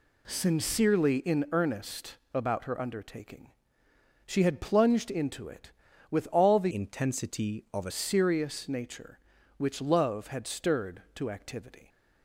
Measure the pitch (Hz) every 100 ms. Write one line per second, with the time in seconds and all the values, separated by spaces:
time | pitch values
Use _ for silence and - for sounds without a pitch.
0 | _ _ - - 185 160 - - 214 202
1 | 151 131 180 151 143 165 165 104 - -
2 | - - _ 131 120 113 - 123 123 113
3 | - 113 104 - - _ _ _ _ _
4 | _ _ - 196 180 139 - 208 233 240
5 | - 180 143 - 78 - - _ _ _
6 | - 156 - 170 190 214 185 101 98 -
7 | 131 123 113 - 107 107 _ 101 92 -
8 | - 196 185 160 151 - - 131 120 -
9 | - - _ _ _ _ 139 - 135 170
10 | 135 104 - 131 113 - 180 143 95 87
11 | - - 127 101 - 120 - - - _
12 | _ _